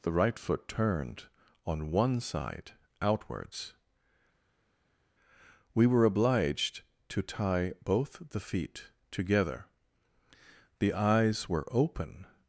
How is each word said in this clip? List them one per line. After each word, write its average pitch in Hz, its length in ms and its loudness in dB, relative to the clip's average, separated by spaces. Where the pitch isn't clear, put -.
The 85 80 0
right 92 280 2
foot - 280 -4
turned, 85 600 -2
on 78 260 -4
one 120 300 2
side, - 500 -8
outwards. 98 720 -4
We 117 140 6
were 120 160 6
obliged 101 800 2
to - 160 -2
tie 92 500 -2
both 139 460 -2
the 107 100 -6
feet - 520 -6
together. 92 560 0
The 98 160 0
eyes 107 560 2
were 82 220 -2
open. 117 560 -4